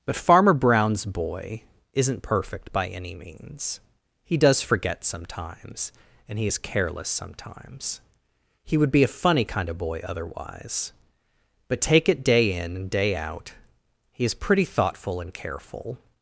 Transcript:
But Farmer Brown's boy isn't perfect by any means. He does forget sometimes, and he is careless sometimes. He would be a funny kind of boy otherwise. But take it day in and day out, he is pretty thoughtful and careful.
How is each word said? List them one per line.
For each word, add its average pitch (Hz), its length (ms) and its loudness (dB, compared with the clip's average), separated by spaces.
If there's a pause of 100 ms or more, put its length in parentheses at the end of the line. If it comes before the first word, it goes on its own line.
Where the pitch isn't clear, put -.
But 135 100 -2
Farmer 185 380 8
Brown's 113 520 4
boy 92 580 -6 (300)
isn't 127 280 0
perfect - 500 -4
by 92 160 -2
any 92 260 -10
means. - 680 -12 (440)
He 165 140 -2
does 139 240 6
forget 92 420 -2
sometimes, - 880 -10 (360)
and 107 120 -6
he 110 80 0
is 98 120 -2
careless 82 520 -4
sometimes. - 880 -12 (640)
He 160 140 0
would 147 140 4
be 139 120 6
a 123 40 6
funny 156 360 2
kind 92 240 -4
of 85 100 -8
boy 82 260 -4
otherwise. - 880 -8 (760)
But 123 140 -2
take 156 260 6
it 156 160 2
day 117 280 4
in 87 240 -6
and 95 140 -6
day 98 260 2
out, 80 380 -8 (580)
he - 120 -4
is 113 100 0
pretty 196 300 2
thoughtful 92 560 -2
and 87 140 -10
careful. - 640 -10 (240)